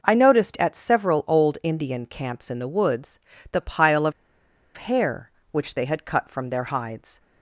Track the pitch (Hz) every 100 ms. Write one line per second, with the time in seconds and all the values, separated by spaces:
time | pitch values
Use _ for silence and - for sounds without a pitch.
0 | - 226 262 233 - - 175 - - 233
1 | 196 151 - 160 151 147 165 160 139 123
2 | 120 - 131 123 - 120 123 180 185 120
3 | 147 - _ - - - - - 156 151
4 | 151 - _ _ _ _ _ - - 254
5 | 170 - - _ _ 151 - - 127 156
6 | - 151 - - 127 123 127 135 117 113
7 | - - _ _